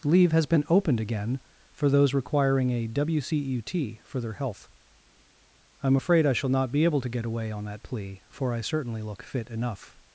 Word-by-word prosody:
Leave 175 +3 +6
has 160 -2 +4
been 165 -3 +4
opened 165 - +4
again 110 +3 -3 0.3
for 145 -1 +2
those 140 -1 +5
requiring 135 -1 +2
a 120 -2 -1
wcut 140 - -2
for 130 - -5
their 115 -2 -5
health. 120 -6 -6 1.1
I - - +2
am 135 - +6
afraid 160 +4 +4
I 140 - +4
shall 130 +1 0
not 130 -1 +1
be 145 +3 +3
able 155 -4 +3
to 125 - -4
get 120 -1 -4
away 115 -1 -3
on 105 0 -6
that 105 0 -10
plea, 95 -5 -8
for 130 -4 -3
I 115 - -3
certainly 120 -5 -3
look 105 -1 -9
fit 120 -3 -6
enough. 115 -2 -6
130 Hz, 195 wpm, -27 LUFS, 115-145 Hz, 1.1 s, Leave